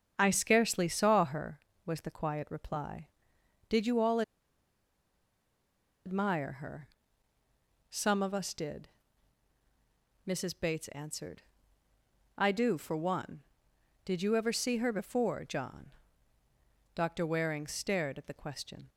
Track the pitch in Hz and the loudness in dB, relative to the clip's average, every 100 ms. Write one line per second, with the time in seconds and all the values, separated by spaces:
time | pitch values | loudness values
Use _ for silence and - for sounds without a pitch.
0 | _ - 202 190 - 226 226 - 170 - | _ 2 4 4 6 6 6 2 0 4
1 | 208 214 156 147 - 151 _ _ - 160 | 6 6 4 -2 -6 -10 _ _ -6 -4
2 | 160 - 156 151 147 156 - 151 147 - | -6 -4 -4 -4 -6 -10 -6 -6 -6 -10
3 | 156 _ _ _ _ _ _ 226 214 240 | -14 _ _ _ _ _ _ 2 4 2
4 | 226 233 220 _ _ _ _ _ _ _ | 2 2 -2 _ _ _ _ _ _ _
5 | _ _ _ _ _ _ _ _ _ _ | _ _ _ _ _ _ _ _ _ _
6 | 180 190 202 165 139 135 151 147 143 _ | -4 0 2 0 -2 -6 -10 -10 -14 _
7 | _ _ _ _ _ _ _ _ _ - | _ _ _ _ _ _ _ _ _ -2
8 | 214 202 196 196 175 - 147 147 - _ | 2 2 2 -2 -4 -6 -6 -8 -14 _
9 | _ _ _ _ _ _ _ _ _ _ | _ _ _ _ _ _ _ _ _ _
10 | _ _ - 180 185 - 170 160 - 143 | _ _ -4 -4 -4 -2 -2 -2 -6 -10
11 | 151 - 151 78 _ _ _ _ _ _ | -8 -8 -10 -14 _ _ _ _ _ _
12 | _ _ _ - 202 202 240 165 - 160 | _ _ _ 0 2 4 2 2 -2 -2
13 | 170 175 - 151 _ _ _ _ _ _ | 0 -2 -4 -14 _ _ _ _ _ _
14 | - 185 202 226 226 220 247 240 247 202 | -4 -2 2 2 2 0 0 0 0 -2
15 | - 247 226 143 - 147 127 - - - | -2 0 0 -2 -4 -6 -6 -10 -18 -20
16 | _ _ _ _ _ _ _ _ _ - | _ _ _ _ _ _ _ _ _ -2
17 | 165 - 165 160 160 151 151 - - 190 | 0 0 0 2 2 -2 -4 -4 0 0
18 | 147 135 - - 156 131 - - 135 | 0 -6 -12 -10 -10 -10 -12 -14 -18